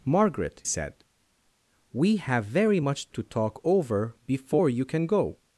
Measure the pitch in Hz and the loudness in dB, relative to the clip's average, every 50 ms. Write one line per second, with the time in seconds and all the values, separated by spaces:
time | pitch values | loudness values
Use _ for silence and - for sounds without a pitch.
0 | _ 131 151 190 214 202 - 107 82 71 - - _ - - 82 76 71 - _ | _ 2 2 4 4 2 2 -2 -4 -4 -6 -8 _ -6 -4 -4 -6 -8 -10 _
1 | _ _ _ _ _ _ _ _ _ _ _ _ _ _ _ _ _ _ - 117 | _ _ _ _ _ _ _ _ _ _ _ _ _ _ _ _ _ _ -2 0
2 | 160 208 220 196 - 135 127 120 107 101 117 175 220 214 208 180 143 139 139 - | 2 2 2 0 0 -2 -2 -2 -2 0 0 0 2 2 2 2 0 0 -2 -4
3 | - _ - - 104 _ - 120 110 107 - - - 160 185 196 160 117 107 101 | -8 _ -8 -10 -10 _ -2 -2 -2 -2 -4 -4 0 2 2 2 2 0 -2 -2
4 | 110 117 - _ _ - 135 135 - - - 202 185 139 120 123 131 131 - 160 | -2 -4 -8 _ _ -4 -4 -4 -2 0 0 2 2 2 0 0 -4 -2 -2 -4
5 | 165 165 214 202 143 80 - _ _ _ _ | -2 0 0 0 0 -2 -6 _ _ _ _